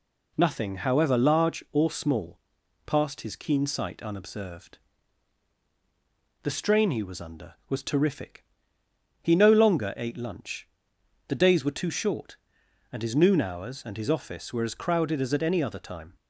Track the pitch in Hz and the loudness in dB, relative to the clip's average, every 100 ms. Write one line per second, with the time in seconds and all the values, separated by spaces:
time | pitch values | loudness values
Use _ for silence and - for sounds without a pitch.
0 | _ _ _ - 165 - 104 95 131 131 | _ _ _ 0 0 0 -6 -4 0 2
1 | 156 123 135 160 165 - - 143 160 - | 4 4 4 4 2 -2 -2 0 0 0
2 | 151 120 85 - _ _ _ _ - 151 | 0 -2 -4 -16 _ _ _ _ -2 0
3 | 147 - 113 - - 143 139 - 95 - | 0 -6 -12 -10 -2 0 0 -2 -6 -6
4 | 110 101 - 107 95 85 - - _ _ | -8 -8 -8 -10 -8 -10 -16 -20 _ _
5 | _ _ _ _ _ _ _ _ _ _ | _ _ _ _ _ _ _ _ _ _
6 | _ _ _ _ 147 - - 214 214 120 | _ _ _ _ -6 -4 2 2 2 0
7 | 95 92 82 80 80 - _ 135 - 139 | -4 -8 -10 -12 -16 -20 _ -6 -2 0
8 | 147 - - - _ _ _ _ _ _ | 0 -2 -16 -16 _ _ _ _ _ _
9 | _ _ - 170 214 220 220 165 101 - | _ _ 2 6 8 8 6 4 0 -4
10 | 120 120 120 92 - - - _ _ _ | -6 -4 -8 -8 -10 -12 -14 _ _ _
11 | _ _ - 127 185 175 135 139 175 - | _ _ -8 2 4 4 0 -2 -4 -2
12 | 214 139 - - _ _ _ _ _ 117 | -2 -4 -8 -20 _ _ _ _ _ -6
13 | 113 127 185 180 95 87 104 135 113 101 | -2 4 4 4 0 -4 -10 -10 -10 -6
14 | 110 156 - 87 - 120 117 - - 170 | -2 -2 -4 -12 -6 -4 -4 -4 -2 0
15 | 156 151 131 139 160 185 127 - - 85 | 0 -2 0 0 0 0 -2 -6 -10 -12
16 | 80 - | -12 -20